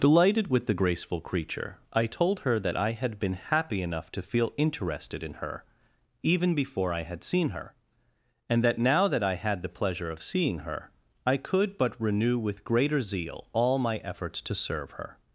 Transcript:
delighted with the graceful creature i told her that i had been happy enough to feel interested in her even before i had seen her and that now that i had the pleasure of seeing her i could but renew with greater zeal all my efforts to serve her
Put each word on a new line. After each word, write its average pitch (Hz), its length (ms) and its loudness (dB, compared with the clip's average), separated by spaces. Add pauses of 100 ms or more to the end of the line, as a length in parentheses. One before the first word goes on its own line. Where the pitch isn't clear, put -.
delighted 180 460 6
with 127 180 2
the 98 160 0
graceful 87 400 0
creature - 580 -4 (140)
i 113 140 2
told 180 360 0
her 117 180 2
that 95 180 -2
i 107 140 0
had 113 260 -4
been 92 300 -2
happy 151 340 0
enough 85 300 -4
to 95 100 -4
feel 117 340 0
interested 87 680 -2
in 76 180 -8
her 76 220 -8 (580)
even 175 320 2
before 98 400 -2
i 85 80 -2
had 85 240 -8
seen 175 320 0
her - 180 -10 (720)
and 120 160 2
that 120 160 4
now 143 300 4
that 135 140 0
i 95 140 2
had 98 260 -2
the 90 160 -8
pleasure 90 320 -2
of 80 120 -8
seeing 139 380 -2
her 76 300 -8 (340)
i 135 140 2
could 190 400 -2
but 123 200 0
renew 110 400 2
with 107 240 -2
greater 139 380 2
zeal 87 540 -4
all 123 240 2
my 117 260 0
efforts 90 380 -6
to - 120 -4
serve 76 360 -4 (120)
her - 140 -12 (180)